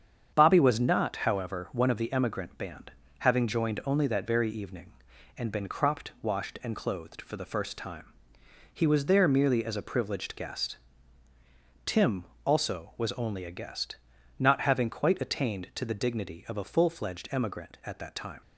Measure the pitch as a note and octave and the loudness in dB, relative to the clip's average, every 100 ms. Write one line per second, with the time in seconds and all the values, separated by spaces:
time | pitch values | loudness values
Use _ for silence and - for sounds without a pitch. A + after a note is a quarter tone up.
0 | _ _ _ - D#3 F3+ C3+ A2 B2 G3 | _ _ _ 6 8 8 6 4 2 2
1 | C#3 - - G2+ F#2 F2+ F2+ B2 B2+ A2 | 0 0 0 0 -2 -6 -6 0 2 2
2 | A2+ C3+ B2 G2 F2 - F#2+ D#2 - - | 0 0 0 -2 -10 -8 -10 -10 -18 -20
3 | - - C3 B2 A#2 A#2 A2+ G#2+ C#3 C#3+ | -20 2 2 4 2 0 0 -2 0 2
4 | C#3 G#2+ G2 A#2 A2+ A2 F#2+ F2+ E2 - | 2 0 2 2 2 -2 -8 -10 -14 -20
5 | - - - - A#2 G#2 G2 - C#3+ D3+ | -20 -20 -20 -6 -4 -2 -4 0 0 0
6 | - - G#2+ F#2+ - - A#2+ G#2+ A#2+ F#2 | -10 -6 -2 -2 -4 -8 -6 -4 -2 -4
7 | E2 - - G2 F#2 A2 - - F#2+ E2 | -8 -16 -12 -10 -4 -4 -4 -8 -10 -12
8 | - - _ - - - - - D#3 D3 | -16 -20 _ -20 -20 -20 -20 0 2 4
9 | C#3+ G3 F3+ C3+ C#3 A#2+ A2 G#2 - B2+ | 4 4 6 6 4 2 0 -6 -2 -2
10 | G#2 G2+ - - E2+ - - - _ _ | -2 -4 -6 -8 -10 -6 -8 -8 _ _
11 | - - _ _ _ - _ _ - A3 | -20 -20 _ _ _ -20 _ _ -2 2
12 | E3+ F#2+ - - - D3+ - F2+ E2 - | 4 2 -6 -6 0 0 0 -6 -10 -4
13 | A2+ - A2+ G2 F2 F2 - - - - | -4 -2 -4 -4 -8 -10 -12 -10 -10 -12
14 | _ - - - C3 C3+ C#3+ B2+ A#2 - | _ -20 -20 2 2 4 2 2 0 0
15 | D3+ G3 B2+ - B2+ G2+ F2 - A#2 G#2 | 0 0 -2 -2 -2 -2 -8 -8 -6 -2
16 | B2 A#2 G2 E2+ - G#2 F#2+ - E3+ - | -2 -2 -6 -10 -8 -8 0 2 2 0
17 | G2+ F2+ - C3+ A2 F2+ E2+ - - F#2+ | -6 -6 -6 -4 -2 -6 -12 -14 -12 -10
18 | E2 - G2+ D2 - | -10 -10 -12 -14 -20